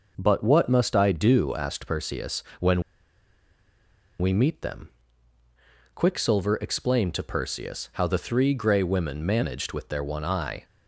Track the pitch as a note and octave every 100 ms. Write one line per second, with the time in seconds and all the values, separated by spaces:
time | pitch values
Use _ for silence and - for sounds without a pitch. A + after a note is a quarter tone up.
0 | _ - G2 G2 G#2+ D#3 - B2 - G#2+
1 | G2+ E2 G#2 B2+ C#2+ - D2 - - D#2
2 | - B1+ A1 - - - F2+ F2+ - _
3 | _ _ _ _ _ _ _ _ _ _
4 | _ - F#2 F#2+ C#3 - - - - _
5 | _ _ _ _ _ _ _ _ _ -
6 | F3+ - - G#2 F#2 G2+ - - B2 B2+
7 | F#2 E2 E2 D#2+ C2+ - G1+ G1+ - -
8 | F2+ F2+ - A#2+ C#3 C3+ G#2+ G2+ F2+ F#2
9 | D#2+ C#2+ E2 A2+ E2+ B1+ - D2+ - D2
10 | C#2+ D2+ D2+ F#2 C#2+ G#1 - _